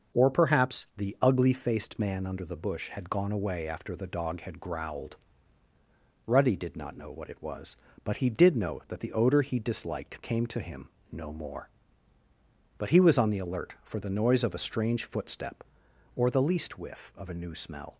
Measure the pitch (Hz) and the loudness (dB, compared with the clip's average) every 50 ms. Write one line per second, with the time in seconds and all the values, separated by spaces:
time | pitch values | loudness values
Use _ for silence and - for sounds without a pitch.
0 | _ _ _ 120 127 135 135 - 165 139 156 131 127 131 - - - _ _ - | _ _ _ 6 6 6 6 4 4 6 6 4 4 4 0 -6 -6 _ _ -6
1 | 101 98 - _ - 131 135 127 127 131 127 - - 123 113 107 - - - - | -6 -6 -2 _ 4 6 6 6 4 4 4 2 0 -2 -2 -2 -2 -6 -4 -2
2 | 107 101 95 95 92 95 95 87 87 80 85 78 82 104 87 82 - - - - | -2 -2 0 -2 -4 -4 -4 -6 -6 -8 -8 -6 -4 -4 -4 -4 -8 -10 -10 -10
3 | 87 87 - 101 98 98 107 104 98 101 92 85 80 78 80 78 - - 90 80 | -8 -4 -4 -2 -2 -2 -2 -2 -2 -2 -2 -4 -4 -6 -6 -8 -8 -10 -8 -8
4 | 95 90 - 87 82 82 85 87 - 95 82 80 - 90 87 80 80 78 76 71 | -8 -6 -4 -4 -4 -4 -4 -6 -10 -12 -12 -10 -8 -8 -6 -6 -6 -6 -6 -8
5 | 67 - - _ _ _ _ _ _ _ _ _ _ _ _ _ _ _ _ _ | -10 -10 -14 _ _ _ _ _ _ _ _ _ _ _ _ _ _ _ _ _
6 | _ _ _ _ _ - 117 135 143 123 98 82 87 82 - 80 76 71 - 76 | _ _ _ _ _ 4 4 4 6 4 2 0 -4 -8 -6 -8 -10 -10 -10 -12
7 | 76 76 73 78 78 - 71 _ - 78 71 - - - - _ _ - - - | -14 -14 -12 -12 -10 -12 -12 _ -8 -8 -8 -8 -10 -14 -14 _ _ -20 -20 -8
8 | _ - 107 - 131 123 110 - 170 185 156 120 95 80 73 64 - - 90 - | _ -4 -2 0 0 -2 6 6 6 6 6 4 -2 -2 -4 -8 -8 -10 -8 -8
9 | - 104 - 110 117 127 143 147 135 - 131 120 110 120 110 - - 85 78 69 | -8 -4 0 2 4 4 4 4 2 2 -4 -2 -2 -2 -2 -2 -2 -4 -6 -6
10 | 71 _ - - - - 113 113 120 - - 117 - - 71 67 - - _ _ | -8 _ -16 -16 -6 -4 -2 -2 -2 -2 -4 -6 -6 -6 -10 -12 -14 -16 _ _
11 | _ _ - 80 78 76 76 80 78 73 71 69 - _ _ _ _ _ _ _ | _ _ -10 -10 -8 -8 -8 -8 -8 -8 -8 -10 -12 _ _ _ _ _ _ _
12 | _ _ _ _ _ _ _ _ _ _ _ _ _ _ _ _ 107 98 147 180 | _ _ _ _ _ _ _ _ _ _ _ _ _ _ _ _ -2 6 6 8
13 | 185 175 143 - 113 107 104 95 92 87 92 87 - - - _ _ - - 107 | 8 8 6 6 4 4 0 -2 -2 -4 -4 -4 -6 -8 -12 _ _ -8 -8 -6
14 | 95 101 95 104 107 120 127 120 - 104 - - - - - 117 107 113 120 120 | -4 -2 0 2 4 4 4 4 4 2 0 -2 -4 -2 -2 0 0 0 -2 -2
15 | - - - 107 - - - - - - - _ - _ _ _ _ _ _ _ | -4 -6 -6 -6 -4 -4 -6 -6 -8 -10 -10 _ -20 _ _ _ _ _ _ _
16 | _ _ _ - 123 123 123 135 135 156 185 175 - - - - 82 73 - - | _ _ _ 0 0 4 4 2 2 2 0 0 -2 -4 -6 -8 -10 -12 -12 -14
17 | - - _ - 87 85 87 87 87 87 80 - - - 76 71 73 - - | -18 -20 _ -12 -8 -8 -6 -6 -6 -6 -4 -6 -6 -6 -8 -10 -10 -12 -14